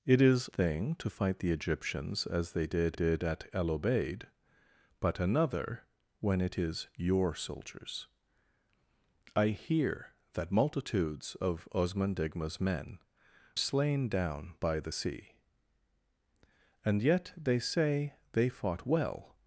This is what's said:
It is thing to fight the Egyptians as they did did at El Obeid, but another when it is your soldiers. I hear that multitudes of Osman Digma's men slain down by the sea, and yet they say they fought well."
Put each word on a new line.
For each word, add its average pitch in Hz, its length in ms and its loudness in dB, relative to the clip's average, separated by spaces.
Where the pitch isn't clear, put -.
It 131 140 8
is 131 300 6
thing 90 460 0
to - 160 -6
fight 95 280 0
the 87 120 0
Egyptians 80 760 -4
as 85 280 -4
they 80 120 0
did 85 320 0
did 82 320 0
at 80 300 -4
El 85 180 0
Obeid, 90 560 -2
but 90 200 0
another 113 640 0
when 95 220 2
it 90 160 0
is 82 300 -2
your 90 360 2
soldiers. - 720 -12
I 107 120 4
hear 123 600 -2
that 85 180 -4
multitudes 101 840 0
of 87 360 -2
Osman 95 420 0
Digma's 80 460 -4
men 95 400 -2
slain 139 520 0
down 85 520 -2
by 80 200 0
the 80 140 -8
sea, - 460 -8
and 104 180 2
yet 175 340 2
they 131 220 2
say 147 560 0
they 117 140 4
fought 90 380 -4
well." 123 500 -2